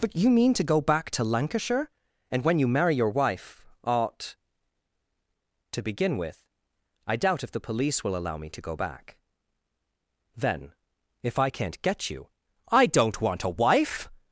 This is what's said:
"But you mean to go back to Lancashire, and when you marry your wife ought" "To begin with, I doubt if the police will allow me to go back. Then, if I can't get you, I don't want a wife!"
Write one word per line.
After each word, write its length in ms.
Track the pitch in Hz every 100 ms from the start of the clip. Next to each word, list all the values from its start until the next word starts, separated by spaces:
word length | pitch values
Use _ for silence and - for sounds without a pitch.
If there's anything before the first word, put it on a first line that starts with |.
"But 140 | 220
you 160 | 160 226
mean 240 | 233 247
to 80 | 240
go 180 | 160 156
back 300 | 143 156 -
to 120 | -
Lancashire, 680 | 110 113 151 220 - 247 302 _ _ _ _
and 120 | 127
when 140 | 139 170
you 100 | 127
marry 280 | 131 170
your 160 | 139 110
wife 560 | 123 131 92 - - - -
ought" 520 | - 120 113 _ - - _ _ _ _ _ _ _ _ _ _ _ _ _
"To 100 | -
begin 340 | 107 101 185 117
with, 300 | 82 - _ _ _ _ _ _
I 100 | -
doubt 280 | 113 190 170
if 80 | 123
the 80 | 113
police 440 | - 113 143 -
will 140 | 104 90
allow 220 | 87 78
me 100 | 78
to 120 | -
go 140 | 85
back. 440 | 80 90 67 - _ _ _ _ _ _ _ _ _ _ _ _ 117
Then, 380 | 123 80 69 _ _ _ _ _
if 160 | 123 -
I 100 | 135
can't 320 | - 98 -
get 300 | 180 202 -
you, 180 | 67 - _ _ _ _
I 160 | 247 240
don't 340 | 147 113 -
want 240 | 110 90
a 60 | 92
wife!" 580 | 90 117 262 302 - - - _